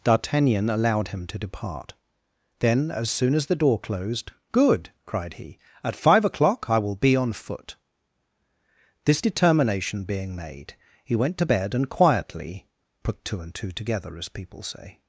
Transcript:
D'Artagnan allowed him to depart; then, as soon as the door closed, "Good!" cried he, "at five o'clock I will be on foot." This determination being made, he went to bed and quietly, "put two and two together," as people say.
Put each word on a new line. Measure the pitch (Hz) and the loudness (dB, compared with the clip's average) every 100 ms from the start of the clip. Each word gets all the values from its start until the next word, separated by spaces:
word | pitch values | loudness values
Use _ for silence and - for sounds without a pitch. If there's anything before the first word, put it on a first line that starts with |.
D'Artagnan | - 110 - 147 143 104 113 | 4 2 2 2 4 4 2
allowed | 110 117 107 104 | 0 2 0 -2
him | 98 87 | -6 -8
to | 95 | -8
depart; | 95 - 95 73 - - _ _ _ _ _ _ | -8 -8 -8 -8 -12 -20 _ _ _ _ _ _
then, | 117 120 156 | 2 2 0
as | 113 113 | -4 -4
soon | - 127 | 0 2
as | 151 143 | 2 0
the | 165 | 2
door | 147 110 | 2 2
closed, | - 95 98 117 - _ _ | -2 -6 -4 -6 -10 _ _
"Good!" | 240 277 104 - _ | 4 4 2 -2 _
cried | - 95 85 | -6 -6 -6
he, | - 80 - _ _ | -12 -14 -16 _ _
"at | 123 - | -8 2
five | 170 202 | 6 6
o'clock | 202 - 156 240 - | 4 2 2 2 0
I | 113 | 0
will | 104 | 0
be | 98 135 131 | 2 2 4
on | 123 | 0
foot." | 104 - - - - _ _ _ _ _ _ _ _ _ _ _ _ | -6 -10 -12 -12 -20 _ _ _ _ _ _ _ _ _ _ _ _
This | - 151 | 0 2
determination | 226 - 175 160 120 98 - 104 | 0 2 4 4 2 0 -4 -6
being | 95 98 95 | -4 -6 -4
made, | 90 82 71 71 - _ _ | -8 -10 -12 -16 -20 _ _
he | _ | _
went | 117 135 180 | 0 0 0
to | |
bed | 165 107 101 | 0 0 0
and | 123 135 | -2 -2
quietly, | - 170 110 - 80 76 98 _ _ _ _ | 4 4 4 -2 -12 -10 -12 _ _ _ _
"put | - - | -6 -6
two | - 95 | -8 -8
and | 82 | -8
two | - 98 | -8 -8
together," | - 104 107 87 80 | -8 -6 -6 -6 -12
as | - | -10
people | - 92 - | -12 -12 -12
say. | - - 95 - | -14 -14 -18 -20